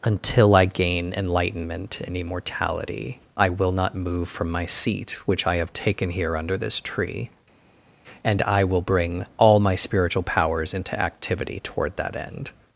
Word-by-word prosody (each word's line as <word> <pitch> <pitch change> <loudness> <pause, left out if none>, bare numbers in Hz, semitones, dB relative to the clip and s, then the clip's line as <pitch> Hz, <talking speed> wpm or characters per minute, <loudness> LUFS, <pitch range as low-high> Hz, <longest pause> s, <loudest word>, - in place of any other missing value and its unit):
Until 105 -1 +6
I 95 0 +7
gain 90 -1 -2
enlightenment 90 -1 -4
and 90 +1 -8
immortality, 90 0 -6 0.2
I 100 -2 +4
will 90 +1 -1
not 95 0 -2
move 90 -2 -5
from 85 - -6
my 85 +1 -4
seat - - +5
which - - 0
I 85 +1 +1
have 85 - -4
taken 95 - -1
here 85 -2 -3
under 80 +4 -4
this - - +1
tree, - - -5 1.0
and 105 -3 +1
I 100 0 +2
will 90 -1 0
bring 90 -1 -2
all 105 -2 +7
my 100 -2 +2
spiritual 90 -2 +3
powers 80 +1 -1
into 95 0 -6
activity - - -3
toward - - -5
that - - -6
end. - - -10
90 Hz, 160 wpm, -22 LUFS, 85-95 Hz, 1.0 s, I